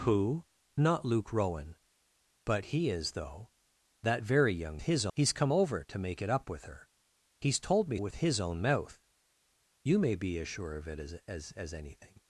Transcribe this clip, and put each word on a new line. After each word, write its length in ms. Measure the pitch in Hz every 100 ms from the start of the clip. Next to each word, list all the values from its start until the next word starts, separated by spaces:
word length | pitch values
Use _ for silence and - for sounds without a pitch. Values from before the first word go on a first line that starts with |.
"Who? 400 | - 104 101 160 - _ _
not 300 | - 156 170
Luke 260 | 123 113 101
Rowan?" 440 | 110 95 80 78 82 _ _ _ _ _ _
"But 220 | - 104
he 240 | 95 147 160
is 220 | 87 78
though; 400 | - 76 80 113 _ _ _ _ _
that 220 | 110 117
very 280 | 104 139 127
young 300 | 87 80 78
his! 260 | - 160 104
He's 180 | - 143
come 200 | - 139
over 340 | 165 185 98
to 140 | - 101
make 240 | 92 87
it 80 | 101
up 180 | 131 -
with 160 | 76
her. 240 | - 67 - _ _ _ _ _
He's 180 | 143 -
told 300 | - 196 180
me 80 | 107
with 200 | 101 -
his 260 | 165 107
own 180 | 87 85
mouth. 400 | 113 131 - - _ _ _ _ _ _ _ _
You 140 | 131 208
may 180 | 139 92
be 220 | 92 85
as 100 | 78
sure 280 | - 82 76
of 100 | 78
it 140 | 76
as, 140 | 73 - -
as, 260 | 87 73
as 200 | - 85
anything. 480 | 80 73 - - -